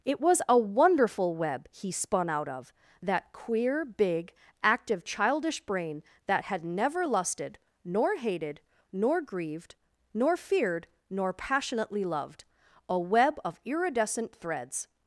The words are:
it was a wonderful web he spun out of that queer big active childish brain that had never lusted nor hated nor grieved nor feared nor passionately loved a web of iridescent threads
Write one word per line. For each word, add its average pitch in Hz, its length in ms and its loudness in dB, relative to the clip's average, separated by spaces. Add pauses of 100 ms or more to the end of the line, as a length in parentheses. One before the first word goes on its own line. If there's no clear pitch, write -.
it 269 160 0
was 349 280 4
a 247 100 6
wonderful 220 760 4
web 151 360 -2
he 190 200 -8
spun 180 380 -2
out 151 180 -2
of 131 260 -10 (280)
that 180 300 -2
queer 247 540 0
big 180 480 0 (280)
active 214 420 2
childish 269 580 0
brain 165 420 -4 (220)
that 196 200 0
had 180 180 -4
never 254 420 -2
lusted 190 520 -2 (260)
nor 233 340 0
hated 170 420 -4 (320)
nor 254 300 0
grieved 170 540 -8 (380)
nor 277 220 2
feared 202 520 0 (220)
nor 190 220 -2
passionately 220 720 -2
loved 147 400 -4 (460)
a 185 80 0
web 226 460 4
of 170 220 -6
iridescent 240 680 -2
threads 139 540 -6 (180)